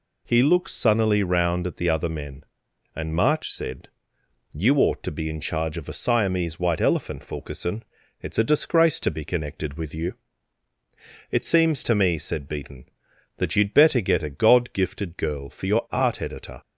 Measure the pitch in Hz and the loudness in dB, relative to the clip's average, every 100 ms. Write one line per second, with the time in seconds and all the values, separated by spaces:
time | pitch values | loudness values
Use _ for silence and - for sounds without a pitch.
0 | _ _ _ 117 139 175 - - 117 110 | _ _ _ 4 6 4 2 0 2 4
1 | 110 104 92 87 87 90 87 - 87 80 | 2 2 2 2 2 0 -4 -2 0 0
2 | 82 80 71 69 - _ _ _ _ - | 0 -4 -6 -10 -16 _ _ _ _ -6
3 | 80 80 110 156 - - 67 67 - _ | -2 0 2 0 -4 -6 -6 -8 -16 _
4 | _ _ _ _ _ 76 104 147 92 73 | _ _ _ _ _ -2 2 4 2 0
5 | - 76 78 78 - 80 80 80 71 - | -6 -4 -4 -4 -4 -2 -2 -4 -6 -4
6 | - 117 98 92 85 82 87 80 117 165 | 0 0 0 0 -2 -2 -2 2 0 0
7 | - 73 - 76 - 73 87 107 _ _ | -4 -10 -8 -10 -6 -4 -4 -4 _ _
8 | _ _ - - 117 151 - 165 165 - | _ _ -4 0 2 2 2 2 2 2
9 | 101 80 76 87 76 - 78 71 76 80 | -2 -4 -4 -4 -4 -6 -6 -4 -6 -4
10 | 85 - _ _ _ _ _ _ _ _ | -4 -6 _ _ _ _ _ _ _ _
11 | - - _ 120 - 165 165 151 - 104 | -20 -20 _ -2 2 4 2 0 0 2
12 | 92 82 - 78 71 76 67 65 69 _ | 2 0 -2 -4 -4 -8 -8 -14 -16 _
13 | _ _ _ - 87 104 104 - 156 120 | _ _ _ -4 -2 0 2 4 4 4
14 | 95 85 76 71 110 123 120 - 92 - | 0 0 -2 2 4 4 2 -2 -2 -2
15 | 92 - 78 73 69 - 95 107 - 135 | -8 -4 -4 -4 -8 -6 0 0 0 -2
16 | 127 - 76 69 - 64 _ | -2 -2 -6 -6 -10 -16 _